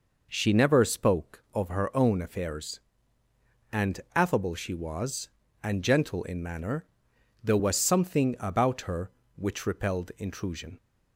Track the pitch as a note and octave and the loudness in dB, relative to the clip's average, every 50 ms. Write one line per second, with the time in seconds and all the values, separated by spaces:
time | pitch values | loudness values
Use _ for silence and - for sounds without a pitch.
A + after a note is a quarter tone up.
0 | _ _ _ _ _ _ - - - A2 G#2 G#2+ C3 C#3+ D3+ C3 A2 - - - | _ _ _ _ _ _ -6 0 2 4 6 6 6 6 6 6 6 4 0 2
1 | - A2+ F#2+ E2 - _ - - _ _ _ A2+ G2 E2+ F2 G2 G2 - - C3+ | 2 2 2 2 -2 _ -20 -20 _ _ _ -4 -4 -2 -2 -4 -4 -2 2 2
2 | C3 A#2+ G2+ F#2 E2+ E2 - F#2+ F2+ E2 D2+ D2+ - - - - _ _ _ _ | 4 4 4 0 -2 -6 -6 -6 -6 -6 -6 -8 -10 -12 -14 -16 _ _ _ _
3 | _ _ _ _ _ _ _ _ _ _ _ _ _ _ - G#2+ G2+ G2 F#2 - | _ _ _ _ _ _ _ _ _ _ _ _ _ _ -2 0 0 0 -2 -6
4 | - _ _ E3 F3+ F3 - A2 F#2+ F2+ E2 D#2+ - - F#2 E2 E2 D#2+ D#2 E2 | -10 _ _ 2 2 2 2 0 0 -2 -6 -6 -8 -8 -6 -6 -6 -6 -4 -4
5 | A2+ C#3 C3 - - _ _ _ _ _ _ _ - G#2+ G#2 F#2+ F2+ A#2 C3 D3+ | -6 -6 -6 -10 -12 _ _ _ _ _ _ _ -4 -2 -2 0 2 4 4 4
6 | D3 - - F2+ - - F2+ F2 E2+ E2+ E2+ E2 E2 G2 C3+ D#3+ - _ _ _ | 2 0 -4 -6 -6 -6 -6 -6 -6 -6 -6 -6 -4 -4 -6 -6 -8 _ _ _
7 | _ _ _ _ _ _ _ _ - A2+ G#2+ G2+ G2 G2 F#2 - - - F3+ F#3 | _ _ _ _ _ _ _ _ 0 2 2 4 4 2 2 2 2 4 4 2
8 | F3 F3+ - D3 C3+ B2+ A#2+ - G#2+ G2 F2+ A2+ B2 C3 B2+ - - - F2+ E2+ | 2 2 2 2 2 2 0 -2 -6 -2 2 2 2 2 0 -4 -6 -6 -4 -4
9 | F#2 - _ _ _ _ _ - F#2+ G2+ - - - G#2 F#2 - - G2 F#2+ F2+ | -6 -8 _ _ _ _ _ -4 -4 -4 -4 -2 -4 -4 -4 -2 -2 -2 -2 -2
10 | F2 - - - G#2 F#2+ F2+ - - F#2+ E2 - - D#2+ F#2 - _ _ _ _ | -4 -8 -10 -8 -8 -8 -6 -6 -6 -6 -6 -8 -10 -14 -16 -18 _ _ _ _
11 | _ _ _ | _ _ _